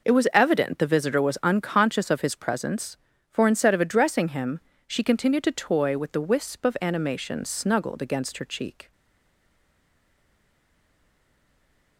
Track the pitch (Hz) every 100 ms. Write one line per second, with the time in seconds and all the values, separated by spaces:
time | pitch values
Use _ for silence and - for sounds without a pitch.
0 | - 247 240 202 269 294 - - 147 156
1 | 139 139 143 139 170 202 - 208 220 -
2 | - 156 147 - - - 139 202 - -
3 | _ _ _ - 220 220 226 190 170 226
4 | 311 - 165 139 127 156 _ _ _ -
5 | 220 233 262 294 311 - - 160 143 139
6 | 151 151 156 262 - - 254 - 180 170
7 | 151 127 - 80 - - 190 220 - -
8 | 131 139 131 - - - 120 _ - _
9 | _ _ _ _ _ _ _ _ _ _
10 | _ _ _ _ _ _ _ _ _ _
11 | _ _ _ _ _ _ _ _ _